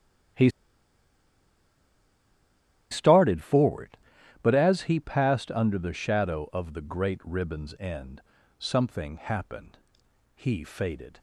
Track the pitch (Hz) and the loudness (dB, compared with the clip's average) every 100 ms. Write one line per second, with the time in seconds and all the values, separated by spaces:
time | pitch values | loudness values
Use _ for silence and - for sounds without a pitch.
0 | _ _ _ - 127 - _ _ _ _ | _ _ _ 2 2 2 _ _ _ _
1 | _ _ _ _ _ _ _ _ _ _ | _ _ _ _ _ _ _ _ _ _
2 | _ _ _ _ _ _ _ _ _ - | _ _ _ _ _ _ _ _ _ 2
3 | - 175 151 80 - 143 143 - - - | 6 8 6 0 2 4 4 0 -16 -20
4 | _ _ - _ 117 131 165 190 - 165 | _ _ -20 _ 2 4 4 2 0 -2
5 | - 143 135 135 - 117 113 101 87 85 | 0 0 2 0 -2 0 0 0 -4 -6
6 | - 104 95 78 76 92 82 80 76 87 | -2 0 0 -4 -6 -6 -6 -10 -10 -4
7 | 95 95 - 90 87 78 73 - 92 78 | -4 -4 -6 -6 -4 -6 -10 -10 -10 -8
8 | 65 65 _ _ _ _ - 131 123 - | -12 -18 _ _ _ _ -2 -2 -2 -4
9 | 73 80 - 107 - 58 - _ _ _ | -10 -12 -6 -8 -6 -16 -16 _ _ _
10 | _ _ _ _ 127 98 71 - 95 - | _ _ _ _ -6 -6 -8 -8 -8 -8
11 | 60 - | -14 -20